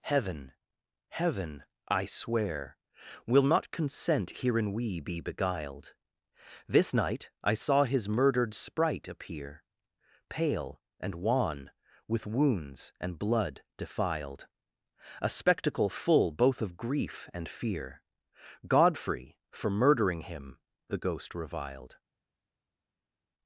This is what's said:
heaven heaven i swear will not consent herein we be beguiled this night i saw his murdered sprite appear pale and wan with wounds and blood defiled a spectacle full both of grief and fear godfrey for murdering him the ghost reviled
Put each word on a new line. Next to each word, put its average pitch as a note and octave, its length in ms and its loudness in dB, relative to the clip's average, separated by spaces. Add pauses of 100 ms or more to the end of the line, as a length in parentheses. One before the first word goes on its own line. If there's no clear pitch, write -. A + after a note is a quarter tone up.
heaven F2+ 500 -2 (560)
heaven F#2+ 540 -2 (240)
i G2 180 0
swear F#2 720 -2 (500)
will C3 180 6
not D3 280 2
consent C#3 720 0
herein A2+ 320 0
we G#2+ 260 -2
be E2+ 220 -6
beguiled E2 720 -4 (760)
this C#3+ 260 4
night G2+ 360 0 (140)
i G#2+ 100 2
saw C#3 300 4
his A#2+ 260 0
murdered A#2+ 440 4
sprite D3+ 540 -2
appear D2+ 560 -10 (640)
pale F2+ 540 -2 (180)
and F#2 160 -4
wan F2 540 0 (380)
with A2+ 200 -2
wounds G#2 720 0
and F2 200 -4
blood G#2 420 0 (160)
defiled D#2 720 -4 (760)
a - 80 0
spectacle - 580 2
full A2+ 440 4
both A#2+ 320 2
of F2 140 -6
grief A#2 540 -4
and E2+ 160 -6
fear D#2 560 -6 (640)
godfrey B2 680 4 (140)
for - 180 -4
murdering G#2 520 4
him C#2+ 360 -10 (300)
the G2+ 100 -2
ghost F2 380 -4
reviled C#2+ 600 -8 (1500)